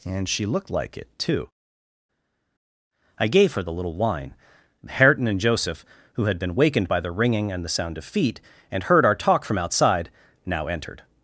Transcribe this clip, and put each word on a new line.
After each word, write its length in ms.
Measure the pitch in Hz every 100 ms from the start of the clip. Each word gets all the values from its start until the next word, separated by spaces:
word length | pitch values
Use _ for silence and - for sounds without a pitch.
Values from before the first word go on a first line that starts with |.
"And 220 | 90 95 92
she 180 | -
looked 240 | 101 175 -
like 280 | 87 60 -
it, 100 | - _
too! 320 | - 120 - _ _ _ _ _ _ _ _ _ _ _ _ _ _ _ _ -
I 100 | 113
gave 260 | 185 196
her 100 | 107
the 80 | 87
little 240 | 85 90 82
wine. 400 | 113 80 67 - _ _ _ _ -
Hareton 400 | - 135 143 120
and 120 | 98
Joseph, 440 | 113 113 - 82 - - _
who 120 | - 107
had 140 | 90
been 160 | 90 90
wakened 340 | 156 135 92
by 120 | 90
the 120 | 87
ringing 400 | 87 120 110 104
and 120 | 92
the 60 | 85
sound 280 | - 85 82
of 80 |
feet, 360 | - 208 139 - - - _
and 120 | 98
heard 220 | - 175
our 100 | 117
talk 300 | 104 - 165
from 120 | - 101
outside, 540 | 85 - 135 90 85 _ _ _
now 220 | - 82 78
entered. 360 | 85 - - _ _